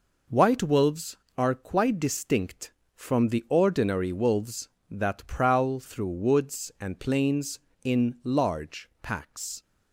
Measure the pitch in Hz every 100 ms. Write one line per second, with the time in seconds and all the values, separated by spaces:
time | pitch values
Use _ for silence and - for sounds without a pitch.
0 | _ _ _ 113 196 247 160 143 143 156
1 | - - _ - 127 127 - 180 240 196
2 | 202 - - 123 90 - - _ _ _
3 | - 123 117 117 - 156 196 180 101 95
4 | 92 90 120 104 117 - - _ _ 104
5 | 101 - - - 127 127 131 131 - -
6 | 98 87 110 139 139 - - _ 98 90
7 | 131 135 139 143 139 - _ _ 127 123
8 | 120 120 123 139 120 78 78 - - _
9 | - 95 - - - - _ _ _